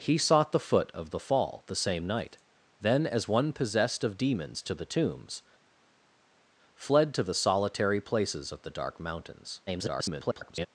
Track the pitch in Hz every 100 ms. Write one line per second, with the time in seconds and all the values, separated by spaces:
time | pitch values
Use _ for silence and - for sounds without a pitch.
0 | - 156 - 151 151 175 - 104 - 87
1 | 80 82 - 135 92 - - 95 - 85
2 | 87 110 - - _ _ _ _ 104 135
3 | 160 120 104 113 151 - 120 107 117 -
4 | 120 98 135 110 71 - - 82 82 165
5 | 131 64 - - _ _ _ _ _ _
6 | _ _ _ _ _ _ _ _ - 143
7 | 156 135 92 87 104 98 101 - 101 101
8 | - 113 98 78 71 82 78 73 67 -
9 | 82 82 - - - - - 90 95 69
10 | - 76 127 - - - 170